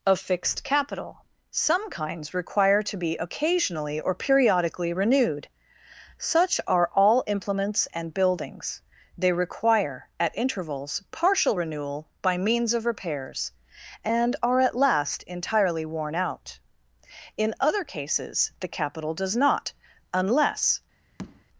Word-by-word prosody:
Of 195 -1 +4
fixed 180 -1 -1
capital, 285 0 -2 0.3
some 370 +6 +1
kinds 155 -1 -6
require 195 +3 +3
to 205 -1 -5
be 165 -2 -2
occasionally 170 - -1
or 185 - -1
periodically 180 - +2
renewed. 195 - +2 0.7
Such 350 +2 +2
are 175 -1 +3
all 210 +6 +5
implements 200 0 0
and 165 -1 -7
buildings: 185 -1 -1 0.4
they 180 -1 +3
require, 180 - 0
at 170 - 0
intervals, 160 - -3
partial 365 - +2
renewal 150 -3 -5
by 185 -2 +2
means 230 +5 +1
of 230 -1 -1
repairs, 165 - -4 0.5
and 235 +3 +1
are 250 +2 +3
at 255 -2 +3
last 245 - +2
entirely 180 -2 0
worn 155 -1 -5
out. 65 - -4 0.8
In 215 0 0
other 325 +8 +1
cases 145 0 -1
the 185 - -5
capital 155 0 -4
does 190 +4 -2
not, 280 +4 +2 0.4
unless 205 +11 +2
185 Hz, 120 wpm, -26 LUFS, 165-235 Hz, 0.8 s, all